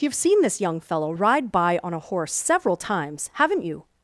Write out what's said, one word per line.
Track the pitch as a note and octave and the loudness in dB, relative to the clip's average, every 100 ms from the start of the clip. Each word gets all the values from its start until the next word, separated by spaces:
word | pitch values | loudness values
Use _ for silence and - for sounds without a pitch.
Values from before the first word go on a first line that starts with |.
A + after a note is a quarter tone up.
You've | D4 | -2
seen | - E4+ G#4 | 0 2 4
this | C4 - | 4 0
young | F#3+ E3 | -2 -2
fellow | - D#3+ D#3 | -4 -2 -2
ride | E3 G3+ C#4 B3 | 0 2 2 2
by | F#3 F3 F3 | 2 2 0
on | F3 | -2
a | E3 | -8
horse | - F#3 D3+ | -4 -4 -4
several | - - F4 A3+ F3+ | -4 0 2 2 -2
times, | - G3 D3 D3+ - | -2 -2 -2 -8 -12
haven't | - D#4 F#4+ | 0 0 2
you? | F3 D3+ _ _ | -2 -8 _ _